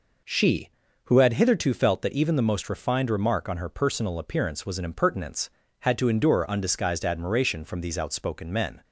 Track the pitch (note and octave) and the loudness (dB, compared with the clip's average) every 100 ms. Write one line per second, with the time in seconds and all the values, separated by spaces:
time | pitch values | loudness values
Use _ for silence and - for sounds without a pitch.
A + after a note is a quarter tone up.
0 | _ _ - - G3 F2 - _ _ _ | _ _ -8 0 2 2 -4 _ _ _
1 | - B2+ B2+ A#2 A#3 G#3 C#3 B2 A2+ F#2 | 4 6 6 4 2 4 0 2 2 2
2 | G2+ C#3 D3+ D3+ A2 G#2 - G2 - B2+ | -2 -2 0 2 2 0 -4 -6 -2 -2
3 | B2+ G#2 G#2+ F#2+ - F2 F2 - C#3 - | 0 0 2 0 -2 -6 -6 -2 -2 0
4 | G#2+ E2+ - E3 F#2 D2 - F#2 F2 E2 | -4 -4 -4 -2 -2 -4 -6 -6 -6 0
5 | F3+ G2+ D#2 - - _ _ _ B2+ A#2+ | 0 0 -8 -8 -10 _ _ _ -2 2
6 | B2 A2 D#3 G#2 E2 G2+ F#2+ - F#2 E2+ | 2 4 4 2 2 -2 -2 -2 -2 0
7 | F#2 E2+ F2 A2+ C3 D#2+ - F2+ F2 E2+ | -2 -2 -2 0 0 -4 -8 -6 -4 -4
8 | D#2 - F#2 D#2 E2 G2+ E2 A#1 _ | -6 -4 -6 -6 -4 -4 -4 -6 _